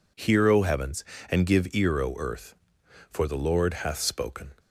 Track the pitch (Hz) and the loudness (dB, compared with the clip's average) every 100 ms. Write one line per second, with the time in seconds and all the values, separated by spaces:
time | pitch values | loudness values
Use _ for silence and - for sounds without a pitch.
0 | _ - - 107 107 104 92 71 67 69 | _ -8 2 4 6 4 2 -2 -4 -10
1 | - - - 90 90 95 90 107 92 73 | -14 -18 -2 0 4 2 2 0 0 0
2 | 65 65 65 57 - _ _ _ _ - | -2 -4 -8 -8 -14 _ _ _ _ -20
3 | - - 76 71 73 85 87 - 78 76 | -12 -4 -2 0 0 2 0 -2 -6 -4
4 | - - 58 - 69 - _ | -6 -4 -8 -8 -16 -20 _